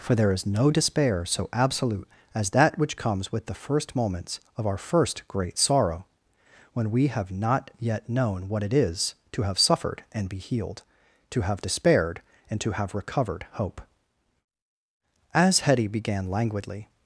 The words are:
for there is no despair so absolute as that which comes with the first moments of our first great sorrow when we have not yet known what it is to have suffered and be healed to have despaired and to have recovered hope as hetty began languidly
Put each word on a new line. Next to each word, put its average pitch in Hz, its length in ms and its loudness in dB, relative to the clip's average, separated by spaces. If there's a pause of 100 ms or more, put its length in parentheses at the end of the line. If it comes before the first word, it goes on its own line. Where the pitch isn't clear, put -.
for - 140 2
there 104 160 4
is 95 160 0
no 113 240 4
despair 135 540 2
so - 280 -4
absolute 117 540 0 (260)
as 107 160 -2
that 147 300 4
which 151 180 -2
comes 98 340 -2
with 110 140 -6
the - 80 -8
first - 420 -4
moments 98 440 -4 (180)
of 107 80 -4
our 98 120 0
first - 500 0
great 92 320 -4
sorrow 95 480 2 (680)
when 110 160 -2
we 127 180 4
have 104 220 -4
not 113 400 0 (100)
yet 113 300 -4
known 104 400 -2
what 104 140 -2
it 101 100 -2
is 98 400 0 (200)
to 123 100 -2
have 98 160 -2
suffered - 520 2
and 101 160 -4
be 95 120 -8
healed 104 420 -6 (480)
to 123 120 -2
have 98 200 -2
despaired 92 640 2 (260)
and 107 120 -4
to 113 100 -2
have 101 240 -4
recovered 101 560 -4
hope - 280 -6 (1600)
as 185 240 6
hetty 123 260 4
began 104 420 -2
languidly 101 640 -4 (140)